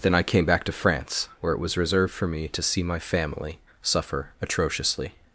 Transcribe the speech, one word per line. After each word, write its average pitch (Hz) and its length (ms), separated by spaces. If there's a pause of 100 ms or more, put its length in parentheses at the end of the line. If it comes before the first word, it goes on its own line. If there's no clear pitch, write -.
"Then 90 140
I 87 80
came 90 220
back 82 180
to - 80
France, - 580 (120)
where 85 100
it 69 80
was - 160
reserved 92 380
for - 160
me 78 200
to - 140
see - 220
my 85 160
family 78 580 (240)
suffer - 460 (140)
atrociously. - 760 (180)